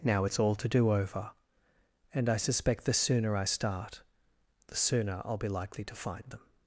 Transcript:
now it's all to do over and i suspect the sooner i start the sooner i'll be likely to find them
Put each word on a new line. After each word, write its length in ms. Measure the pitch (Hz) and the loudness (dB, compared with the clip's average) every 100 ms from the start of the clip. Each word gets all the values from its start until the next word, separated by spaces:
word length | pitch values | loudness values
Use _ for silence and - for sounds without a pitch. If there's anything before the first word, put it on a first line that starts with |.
now 220 | 135 101 | 2 2
it's 160 | 98 - | 2 2
all 160 | 107 104 | 2 2
to 120 | 113 | 2
do 240 | 131 113 | 4 4
over 400 | 104 98 98 104 - _ _ _ _ _ _ _ | 4 0 -6 -10 -14 _ _ _ _ _ _ _
and 160 | 139 120 | -2 2
i 80 | 110 | 2
suspect 480 | - 131 - 117 - | 0 0 0 0 0
the 80 | |
sooner 420 | 120 - 123 110 101 | 0 2 2 2 0
i 100 | |
start 580 | 95 - 113 92 - - _ _ _ _ _ _ - | 0 -2 -2 -2 -8 -14 _ _ _ _ _ _ -10
the 80 | - | -4
sooner 460 | - 123 104 95 | 0 2 0 -4
i'll 140 | 101 107 | -4 -4
be 100 | 107 | -2
likely 380 | 95 92 - 101 | -2 -4 -8 -10
to 100 | - | -8
find 280 | 107 87 - | -8 -8 -12
them 140 | 113 _ _ | -16 _ _